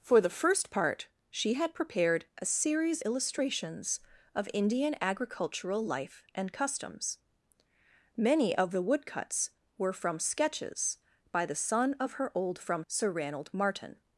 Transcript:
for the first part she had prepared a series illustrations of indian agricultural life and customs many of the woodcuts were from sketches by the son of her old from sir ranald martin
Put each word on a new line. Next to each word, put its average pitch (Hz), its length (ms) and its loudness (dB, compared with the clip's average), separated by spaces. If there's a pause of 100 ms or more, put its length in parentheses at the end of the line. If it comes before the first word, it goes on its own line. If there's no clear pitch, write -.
for 240 180 8
the 175 100 4
first 359 400 2
part - 380 0 (220)
she - 240 0
had 320 200 0
prepared 170 520 2 (140)
a - 60 -6
series 320 600 0
illustrations 233 920 -2 (360)
of 202 180 -2
indian 247 480 2
agricultural 196 840 -2
life 135 380 -6 (120)
and 190 180 -4
customs - 680 -4 (1000)
many 233 400 4
of 180 160 2
the 185 100 0
woodcuts - 680 -2 (280)
were 190 140 0
from 170 280 -2
sketches - 760 -2 (340)
by 175 140 0
the 147 80 -4
son 254 460 2
of 262 140 -2
her 262 200 -4
old 180 240 0
from 165 280 -2
sir - 240 0
ranald 156 420 -4
martin 196 460 -2 (200)